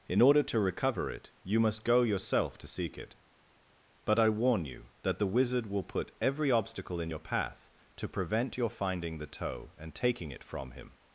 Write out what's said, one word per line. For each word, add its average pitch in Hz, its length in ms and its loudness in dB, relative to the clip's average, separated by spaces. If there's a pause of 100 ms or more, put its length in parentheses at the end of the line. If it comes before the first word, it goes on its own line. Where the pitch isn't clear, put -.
In 95 140 4
order 143 200 8
to 131 180 -2
recover 95 520 0
it - 180 -10 (140)
you 104 160 2
must 110 240 2
go 120 180 4
yourself 104 580 0
to - 80 -10
seek - 300 -4
it; - 180 -14 (880)
but 107 140 4
I 110 100 6
warn 110 380 2
you 58 220 -12 (140)
that 92 160 0
the 104 80 2
Wizard 120 400 2
will 101 160 -2
put - 380 -4
every 139 320 0
obstacle 95 480 -2
in 82 100 -2
your 80 120 -6
path - 500 -6 (280)
to 104 100 -4
prevent 104 500 -2
your 120 120 0
finding 85 480 -4
the 76 100 -6
toe 65 500 -6
and 80 160 -10
taking 120 380 -2
it - 100 -14
from 67 300 -8
him." 62 220 -16 (220)